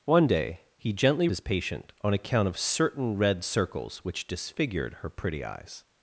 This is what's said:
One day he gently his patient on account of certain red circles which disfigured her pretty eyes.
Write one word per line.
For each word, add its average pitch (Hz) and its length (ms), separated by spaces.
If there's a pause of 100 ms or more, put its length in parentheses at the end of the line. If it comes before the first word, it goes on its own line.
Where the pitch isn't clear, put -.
One 165 200
day 82 360 (160)
he 110 160
gently 139 360
his 90 100
patient - 640
on 104 100
account 101 360
of 87 100
certain 131 580
red 98 260
circles 85 560
which - 280
disfigured 90 760
her 82 80
pretty 76 340
eyes. 50 400 (180)